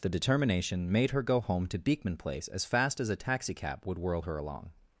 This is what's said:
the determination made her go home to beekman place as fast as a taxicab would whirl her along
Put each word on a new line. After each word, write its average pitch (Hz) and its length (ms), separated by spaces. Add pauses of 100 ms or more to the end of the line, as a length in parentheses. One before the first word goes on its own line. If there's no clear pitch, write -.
the 98 80
determination 90 800
made 120 200
her 139 100
go 123 180
home 92 280
to 98 100
beekman 98 400
place - 300
as - 180
fast 123 340
as 117 100
a 101 60
taxicab 92 720
would 90 140
whirl 85 240
her 80 140
along 73 340 (300)